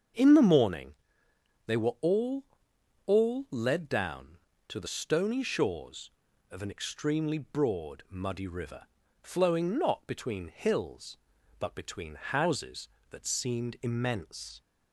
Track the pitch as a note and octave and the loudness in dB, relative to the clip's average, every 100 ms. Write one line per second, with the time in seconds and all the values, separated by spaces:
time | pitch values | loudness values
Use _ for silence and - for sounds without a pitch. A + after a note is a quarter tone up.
0 | _ - C4+ D4 A3 D3+ A2 D#2+ C2 - | _ 4 10 10 10 8 6 0 -10 -20
1 | _ _ _ _ _ _ - A2+ A2+ - | _ _ _ _ _ _ -2 0 0 0
2 | E3 G#3 B3 C4+ - _ _ _ _ _ | 0 2 0 -6 -8 _ _ _ _ _
3 | - G#3+ A3+ B3+ C#4 B2+ A#2 E3 D#3 A#2 | 2 4 4 -2 -6 -2 0 0 0 0
4 | F2 C2+ C2+ E2 _ _ - A2 F2 - | 0 -4 -14 -20 _ _ -12 -10 -8 -10
5 | - D#3 G3+ B3+ B3+ - A#2 E2 B1+ C#2+ | -2 0 0 -2 -4 0 0 -2 -12 -16
6 | - _ _ _ _ F#2 G2+ - - - | -20 _ _ _ _ -10 -10 -8 -10 -4
7 | D3+ D#3 D#3 D#3 C3 C#3+ C3+ F#2 D2+ C#2 | -2 0 -2 -4 -4 0 0 0 -8 -14
8 | - F#2 F#2+ F2+ F#2+ F2 D#2 - - _ | -14 -6 -6 -6 -8 -8 -10 -12 -20 _
9 | _ _ - F3 F3+ E3 F3 B3+ D#4+ - | _ _ -8 0 2 2 0 0 -2 -2
10 | - - B2+ G2 F2 - - D3+ D#2+ B1 | -6 -8 -6 -6 -8 -4 -2 -2 -4 -14
11 | - - _ _ _ _ F2 - - - | -18 -20 _ _ _ _ -8 -8 -12 -12
12 | D#2+ D2 - C#3 F3 C3+ B1+ B1+ - _ | -12 -10 -4 0 0 -2 -6 -14 -18 _
13 | _ - - - B2+ A#2+ A#2+ A#2 A#2+ A#2+ | _ -12 -6 -4 -2 -4 -6 -6 -4 -2
14 | B2 A2+ - - - - _ _ _ | -2 -4 -8 -14 -16 -18 _ _ _